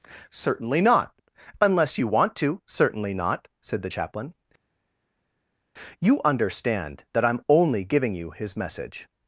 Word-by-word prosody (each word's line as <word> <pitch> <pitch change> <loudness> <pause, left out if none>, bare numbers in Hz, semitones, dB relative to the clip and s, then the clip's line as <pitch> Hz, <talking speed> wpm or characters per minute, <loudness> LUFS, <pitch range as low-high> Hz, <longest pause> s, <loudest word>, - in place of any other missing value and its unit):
"Certainly 135 +8 -1
not, 235 +4 +5 0.5
unless 180 -8 +3
you 120 - +1
want 200 - +2
to, 155 +6 -2
certainly 105 -2 0
not," 90 -2 -3
said - - -5
the - - -6
chaplain. - - -6 1.7
"You 250 +11 +4
understand 110 - -1
that 115 +1 +1
I'm 120 0 +1
only 145 - +5
giving 125 0 0
you 85 -2 -9
his 100 +3 -9
message. - - -7
120 Hz, 130 wpm, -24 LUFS, 100-160 Hz, 1.7 s, not